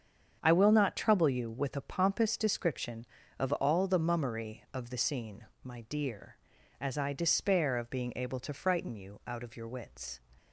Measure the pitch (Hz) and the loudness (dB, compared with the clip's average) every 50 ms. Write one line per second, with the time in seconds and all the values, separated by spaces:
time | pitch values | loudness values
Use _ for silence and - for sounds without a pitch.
0 | _ _ _ _ _ _ _ _ - 160 170 180 196 214 214 220 202 180 - - | _ _ _ _ _ _ _ _ 4 4 6 6 6 6 6 6 4 2 0 -2
1 | - - 214 185 170 143 127 123 120 113 113 123 139 131 - 143 - - - - | 2 2 4 4 4 2 2 0 -4 -4 -2 -2 -4 -2 -2 -6 -8 -4 0 2
2 | 185 196 196 - 226 214 - - - 208 - - - 165 143 - - - 117 113 | 2 2 4 2 0 0 2 0 0 0 0 0 0 -2 0 0 -8 -6 -6 -8
3 | 120 _ - - - - _ - 131 127 131 - - 143 160 180 196 185 185 170 | -10 _ -20 -20 -20 -20 _ -2 0 0 2 2 4 4 4 4 2 2 2 2
4 | 160 165 170 165 151 123 113 113 113 107 107 - - _ - 131 120 117 117 110 | 4 2 2 2 0 -2 -2 -4 -6 -6 -8 -12 -16 _ -8 -8 -6 -4 -4 -4
5 | - - 151 127 113 110 101 - - - _ _ - 127 123 120 110 _ 147 147 | -2 -2 -2 -4 -4 -6 -10 -12 -16 -20 _ _ -12 -12 -10 -10 -8 _ -4 -2
6 | 147 131 110 98 - - - _ _ _ _ _ _ _ _ _ 139 139 127 151 | -2 -2 -4 -6 -14 -18 -20 _ _ _ _ _ _ _ _ _ -4 -2 -2 -2
7 | 139 143 139 - 170 - - - - 208 196 180 156 139 127 120 117 - - 127 | -2 -2 -2 -2 0 0 0 0 2 2 2 4 4 2 0 -2 -2 -2 -4 -4
8 | 123 123 - - 127 123 131 127 - - 139 - - 185 180 175 - - 117 104 | -4 -4 -4 -4 -4 -4 -4 -6 -6 -8 -10 -2 0 0 0 0 -2 -6 -8 -8
9 | 95 98 104 - _ 127 120 117 120 113 - 120 113 113 123 127 110 - - - | -10 -12 -14 -12 _ -8 -6 -6 -8 -10 -10 -10 -8 -8 -8 -8 -10 -10 -14 -14
10 | - - - - _ _ - - _ _ | -12 -12 -12 -14 _ _ -20 -20 _ _